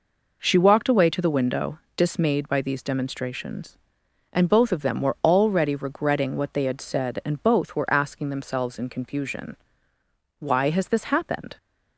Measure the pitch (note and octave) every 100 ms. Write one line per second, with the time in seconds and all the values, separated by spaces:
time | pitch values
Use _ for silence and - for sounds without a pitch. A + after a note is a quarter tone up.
0 | _ _ _ _ - F3+ F#3+ G#3+ - A#3
1 | E3+ - E3+ C#3+ B2 C3+ C#3+ D3+ _ -
2 | F3 - D#3+ C#3+ C#3+ C#3 C#3 C3+ - C3+
3 | C3 - B2+ B2 - G#1+ - _ _ _
4 | _ _ _ - F3+ G#3+ A#3+ D#3 C3+ A#2+
5 | C3+ - D#3 F#3 G#3+ F#3+ D3 C#3+ C#3+ -
6 | D3 D3 C3+ C#3+ C#3+ C#3+ C3+ C3+ - C3+
7 | B2+ A#2+ - D3 A3+ A#3 - - - C#3+
8 | D3+ - C#3+ C#3 - C3 B2 A#2 B2+ -
9 | B2 C#3+ C3+ - - - _ _ _ _
10 | _ _ _ _ D3 B2+ C#3 E3+ F#3 A3+
11 | - - - - - - _ _ _